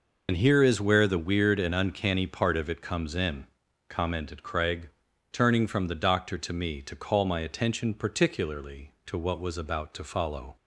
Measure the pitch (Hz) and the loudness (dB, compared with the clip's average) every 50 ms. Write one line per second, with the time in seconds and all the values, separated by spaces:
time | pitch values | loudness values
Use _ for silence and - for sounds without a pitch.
0 | _ _ _ _ _ - 92 85 110 135 143 143 139 127 117 104 101 101 107 107 | _ _ _ _ _ 2 2 6 6 6 8 8 6 6 6 4 4 6 6 6
1 | 107 98 92 85 80 90 98 101 104 104 104 95 90 85 87 92 95 95 87 - | 6 6 4 0 0 2 2 4 4 4 4 4 2 0 2 0 0 0 -2 0
2 | - 101 95 95 92 85 - - 104 90 82 80 78 80 82 - - - 90 85 | 0 0 2 0 -2 -4 0 0 2 2 2 0 -2 -4 -6 -8 -6 -6 -6 -4
3 | 82 76 78 90 92 87 71 69 - _ _ _ _ _ _ _ _ _ - - | -4 -4 -2 -2 -2 -2 -4 -6 -12 _ _ _ _ _ _ _ _ _ -4 -4
4 | 85 85 85 82 78 - - 76 - - - 87 85 85 87 82 82 - _ _ | -2 -2 -2 -4 -6 -8 -12 -14 -14 -6 -2 -2 0 0 -2 -4 -8 -16 _ _
5 | _ _ _ _ _ _ - - 123 120 117 117 113 107 - 104 95 85 85 78 | _ _ _ _ _ _ -2 2 2 4 4 2 0 0 -2 -2 -2 -2 -4 0
6 | 101 95 92 90 - - 92 80 - - 87 85 87 85 76 71 71 - - - | 2 2 2 0 -2 -6 -8 -8 -6 -6 -6 -4 -4 -4 -6 -8 -10 -14 -14 -14
7 | - - 107 104 98 95 87 82 82 78 - - 120 117 110 - - 113 104 - | -4 0 0 2 2 2 -2 -2 -4 -6 -4 -2 -2 -2 -2 -2 -4 -6 -4 -4
8 | - 104 - - 170 160 - - 92 78 76 73 69 71 71 69 71 71 _ _ | -6 -6 0 0 0 0 0 -4 -6 -4 -6 -10 -10 -12 -14 -16 -18 -20 _ _
9 | _ - - 87 82 90 90 - 87 90 82 87 82 80 85 78 78 - - - | _ -8 -8 -4 -2 -4 -4 -4 -6 -8 -6 -6 -6 -4 -6 -6 -6 -8 -12 -14
10 | - - - 95 85 78 76 69 64 57 - _ _ | -14 -6 -4 -4 -4 -4 -6 -8 -12 -14 -18 _ _